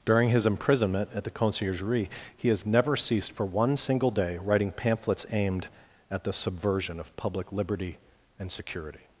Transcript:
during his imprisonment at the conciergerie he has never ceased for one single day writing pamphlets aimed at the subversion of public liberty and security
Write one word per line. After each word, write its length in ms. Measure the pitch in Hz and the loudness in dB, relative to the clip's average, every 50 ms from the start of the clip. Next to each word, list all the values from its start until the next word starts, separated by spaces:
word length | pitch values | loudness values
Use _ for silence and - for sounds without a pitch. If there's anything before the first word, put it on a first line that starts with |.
| _ | _
during 260 | 107 110 117 120 120 | 4 4 6 6 6
his 160 | 120 120 101 | 4 4 4
imprisonment 640 | 110 101 95 - - 135 127 113 95 92 98 104 - - | 4 2 2 2 2 4 4 4 2 2 0 -2 -2 -6
at 100 | 104 - | -8 -8
the 60 | - | -8
conciergerie 760 | - - 113 107 - - 107 95 92 85 95 107 123 120 101 - - - - - - | -2 0 0 0 0 0 -2 -2 -2 -4 -2 -2 -2 -2 -2 -4 -8 -14 -16 -18 -14
he 140 | _ - 123 | _ 2 2
has 160 | 110 95 - | 2 2 2
never 300 | 107 107 120 127 147 139 | 4 4 4 4 4 0
ceased 380 | 127 - - 120 104 92 - - | 0 0 0 0 0 0 -4 -4
for 120 | - 107 | -4 -4
one 320 | 95 90 104 113 127 143 | -2 2 2 2 2 2
single 340 | 139 - - 131 127 131 127 | 0 0 0 0 2 2 2
day 280 | 107 107 92 87 87 87 | 2 2 0 0 -2 -4
writing 300 | 92 101 104 101 104 98 | 0 2 2 2 2 0
pamphlets 540 | - - - 117 113 - - 110 98 - - - | -4 -2 0 0 0 2 0 -2 -2 -2 -2 -2
aimed 360 | 113 107 101 98 92 90 - - - - - _ _ _ _ _ | 0 0 0 0 0 -2 -4 -8 -16 -20 -20 _ _ _ _ _
at 140 | 98 95 - | -8 -4 -4
the 100 | 104 95 | -2 -4
subversion 680 | - - 104 92 85 101 101 95 95 90 - 85 82 | -2 -2 -4 -4 0 0 0 0 0 -2 -4 -8 -8
of 160 | 80 - _ | -10 -12 _
public 360 | - - 104 90 98 92 - | -6 -6 -4 -4 -4 -6 -4
liberty 460 | 95 101 101 87 104 90 95 87 82 - _ _ _ _ _ _ _ - | -4 -4 -2 -2 -2 -4 -4 -8 -8 -12 _ _ _ _ _ _ _ -12
and 120 | 98 90 | -10 -8
security 500 | - - - - - 90 78 76 71 - - _ _ _ | -8 -10 -10 -10 -10 -10 -10 -12 -14 -16 -20 _ _ _